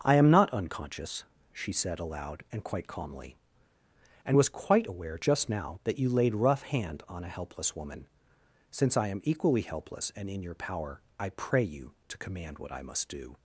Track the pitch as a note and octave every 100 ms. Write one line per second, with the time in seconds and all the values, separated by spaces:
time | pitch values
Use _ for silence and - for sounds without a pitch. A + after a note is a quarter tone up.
0 | C3+ C#3+ D3 E3+ G3+ G#2+ E2 - E2 -
1 | D2 - - _ _ - - F#2+ F#2 E2+
2 | E2 D2 C#2+ D2 - A2 - F#2+ - -
3 | D2+ C2+ C2 - _ _ _ _ _ _
4 | _ _ - C#3 C#3 - - G#3 A3+ F2+
5 | E2 E2 - C#3+ - A2 D2+ F2 - C#3
6 | B2+ B2 A#2+ G#2 B2 C#3 - C3+ F#2 D2+
7 | - F2+ E2+ F2+ F2 - D#2 D2+ D2 C2
8 | - _ _ _ _ _ _ - C3 B2
9 | G#2+ G2 D3+ D#3 E3+ A#2+ - D#2+ - -
10 | - - G2 G2 F2 E2+ - F2+ D2 C#2+
11 | _ - G2 - - C3+ G#2 C#2+ B1+ _
12 | _ - - F#2 E2 D2 D2 C2+ C2+ -
13 | - C#2+ B1 -